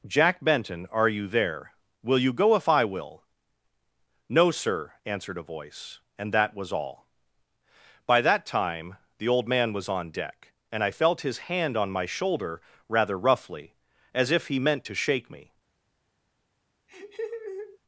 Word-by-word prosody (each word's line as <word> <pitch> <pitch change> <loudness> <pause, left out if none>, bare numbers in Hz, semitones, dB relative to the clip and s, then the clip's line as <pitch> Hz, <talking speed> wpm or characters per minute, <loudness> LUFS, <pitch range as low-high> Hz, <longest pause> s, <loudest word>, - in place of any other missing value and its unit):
"Jack 175 +5 +4
Benton, 100 - 0
are 110 0 +4
you 105 -1 -4
there? - - -1 0.3
Will 130 +3 +2
you 130 0 +2
go 215 - +5
if 185 -8 -2
I 155 -2 +6
will?" 95 -4 -7 1.0
"No, 170 +2 +6
sir," 165 - -3
answered 95 -3 -6
a 85 - -8
voice; 80 -3 -12 0.2
and 100 +1 -7
that 105 0 +3
was 100 -2 -8
all. - - -6 1.0
By - - +7
that - - +4
time 85 +3 -4 0.2
the 110 - -4
old 125 0 +2
man 120 -3 +2
was 100 -3 -6
on 95 -4 -4
deck, - - -9 0.2
and 110 -1 -2
I 100 - +2
felt 165 - +2
his 135 +3 -6
hand 165 -8 0
on 100 -3 0
my 90 -1 -2
shoulder 160 - -3 0.3
rather - - +1
roughly, - - 0 0.4
as 130 +1 +2
if 170 +1 +2
he 140 -3 -1
meant 145 +3 +1
to - - -9
shake - - 0
me. - - -20
110 Hz, 155 wpm, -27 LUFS, 95-150 Hz, 1.0 s, By